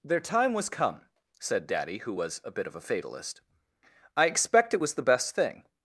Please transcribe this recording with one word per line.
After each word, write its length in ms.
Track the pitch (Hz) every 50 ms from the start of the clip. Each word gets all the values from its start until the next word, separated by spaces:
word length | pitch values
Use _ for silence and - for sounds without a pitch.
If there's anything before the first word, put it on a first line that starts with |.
| -
"Their 160 | 151 170 170
time 340 | - - 196 226 254 269 233
was 120 | 208 202
come," 340 | - - - 156 104 82 - - _ _ _ _ _ _ _
said 280 | - - 120 95 80
Daddy, 320 | - 95 78 71 80 92 104
who 140 | - 120
was 280 | 101 90 85 82 - - -
a 80 | -
bit 140 | 95 107 92
of 100 | 80 78
a 40 | 82
Fatalist. 600 | - - 120 92 78 60 60 - - - - - _ _ _ _ _ _ _ _ _ _ _ _ _ - _
"I 120 | 147 160
expect 460 | 170 - - - - - 226 233 233
it 80 | - 185
was 140 | 156 143
the 100 | - -
best 320 | 127 131 127 123 - - -
thing." 300 | - 170 104 - 85 _ _ _ _